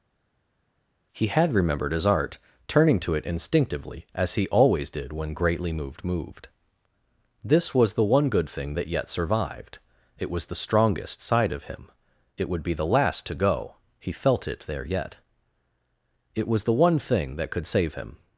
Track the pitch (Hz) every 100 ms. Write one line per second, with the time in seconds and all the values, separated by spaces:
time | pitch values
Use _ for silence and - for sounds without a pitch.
0 | _ _ _ _ _ _ _ _ _ _
1 | _ - 110 156 170 110 85 73 73 80
2 | 92 85 71 - _ _ - 147 160 104
3 | - 78 - 85 - 160 135 73 - 71
4 | - - 90 - 98 107 131 85 76 76
5 | 69 78 78 76 85 85 87 80 69 -
6 | 87 87 - - - _ _ _ _ _
7 | _ _ _ _ 104 160 - 127 110 -
8 | 104 131 147 98 76 - 71 78 80 80
9 | - - 82 110 92 - - - _ _
10 | _ _ - 85 - 87 - 107 110 95
11 | - - - 117 107 71 - - - _
12 | _ _ _ - 82 87 85 80 80 123
13 | 123 - - 87 98 67 52 - _ _
14 | - - 139 120 - 65 - 71 73 92
15 | - - _ _ _ _ _ _ _ _
16 | _ _ _ - 113 110 - 117 175 156
17 | - 110 69 71 78 90 78 104 82 69
18 | 55 - _